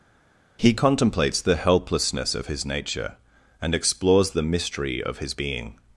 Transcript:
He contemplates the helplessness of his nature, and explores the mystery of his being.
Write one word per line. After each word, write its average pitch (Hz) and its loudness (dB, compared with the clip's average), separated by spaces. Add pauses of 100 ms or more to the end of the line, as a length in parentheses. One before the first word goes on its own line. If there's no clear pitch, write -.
(600)
He 117 6
contemplates 110 2
the 87 2
helplessness 87 0
of 60 -8
his 69 -6
nature, 69 -6 (480)
and 82 -2
explores 92 2
the 80 -2
mystery 73 -4
of - -6
his 69 -8
being. 64 -8 (180)